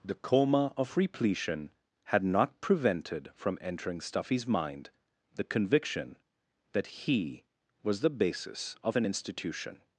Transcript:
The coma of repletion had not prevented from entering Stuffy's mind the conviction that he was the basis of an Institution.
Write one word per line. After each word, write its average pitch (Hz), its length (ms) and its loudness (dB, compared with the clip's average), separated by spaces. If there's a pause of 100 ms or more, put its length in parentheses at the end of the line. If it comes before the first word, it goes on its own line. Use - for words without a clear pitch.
The 95 120 -4
coma 139 600 4
of 135 200 0
repletion 90 720 0 (340)
had 98 200 2
not 98 380 2
prevented 90 720 0
from 92 260 -4
entering 90 400 -6
Stuffy's 120 480 -2
mind 76 420 -2 (460)
the 101 80 -4
conviction 98 720 0 (560)
that 101 140 0
he 87 580 -2 (400)
was 104 160 0
the 156 100 4
basis - 720 -2
of 110 160 0
an 120 100 4
Institution. - 800 -4 (180)